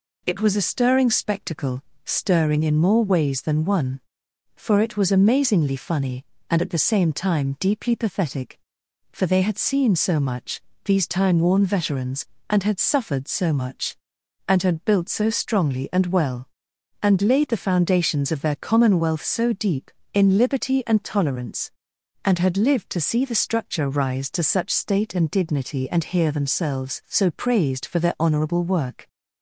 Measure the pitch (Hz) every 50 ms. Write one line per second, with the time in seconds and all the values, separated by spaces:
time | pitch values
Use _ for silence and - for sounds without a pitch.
0 | _ _ _ _ _ 262 262 - 220 214 185 208 185 - - - 240 247 262 262
1 | 262 240 - - - - 202 - _ - 151 - - 131 127 131 _ - - -
2 | _ - - - - - 180 165 160 151 151 151 156 156 151 151 165 185 214 233
3 | 226 185 190 165 151 139 135 127 - 156 147 151 156 185 202 175 135 127 131 135
4 | _ _ _ _ _ _ _ _ _ _ _ - - - 208 202 220 226 - 208
5 | 196 170 196 190 196 214 247 277 285 - 220 170 151 139 139 131 - - 165 147
6 | 139 127 127 131 - _ - - - _ 170 160 165 - - 156 - - 226 202
7 | 180 165 147 - - 190 170 151 139 135 139 _ 175 190 208 _ - 240 233 -
8 | - 196 - - 180 139 - 135 127 _ - _ _ _ _ _ _ _ _ _
9 | _ _ _ - 185 165 185 185 185 208 202 - - - 269 277 277 233 185 -
10 | - - 165 151 143 131 123 123 _ - - - _ - - _ _ - 196 196
11 | 185 - - 180 196 190 175 165 165 175 185 196 202 180 202 185 160 - 143 131
12 | 127 127 131 - - - - - _ _ 208 208 - 208 202 - - - - 277
13 | 226 - 147 135 139 - - - 180 165 151 135 127 127 135 _ - - - _
14 | _ _ _ _ _ _ _ _ _ - 190 185 190 185 170 160 _ - 208 185
15 | 170 - - - 208 220 214 - - - 226 202 165 143 127 127 135 - - 185
16 | 185 180 175 185 156 135 123 123 131 _ _ _ _ _ _ _ _ _ _ _
17 | - 208 202 180 202 214 254 285 302 - 233 - - 196 180 180 175 165 185 180
18 | 170 - - 143 143 - 160 139 - 156 147 _ - - 220 233 240 220 196 170
19 | 165 160 160 156 - - - - 233 240 220 - 214 208 156 135 _ - _ _
20 | _ _ - 208 196 196 190 202 240 254 277 254 - - 262 262 - - 226 208
21 | _ - - 208 175 143 131 123 123 120 - - - - _ _ _ _ _ _
22 | _ _ _ _ _ 196 185 170 175 185 170 196 214 269 294 220 - _ - 170
23 | - - - 233 269 - 233 - - - - 226 - _ - - 143 139 135 147
24 | 135 131 127 131 135 - - - 165 - - 190 165 - - - - - 202 196
25 | 214 - - 180 165 156 - 196 175 160 147 143 131 - - 131 131 - 180 170
26 | - - - 180 165 156 147 147 143 139 - - 180 147 139 131 131 131 - -
27 | _ _ - - 202 180 - - - 247 247 220 160 135 131 131 - - - 147
28 | 156 170 - _ 160 160 151 151 151 147 170 175 170 175 190 170 135 127 - -
29 | - _ _ _ _ _ _ _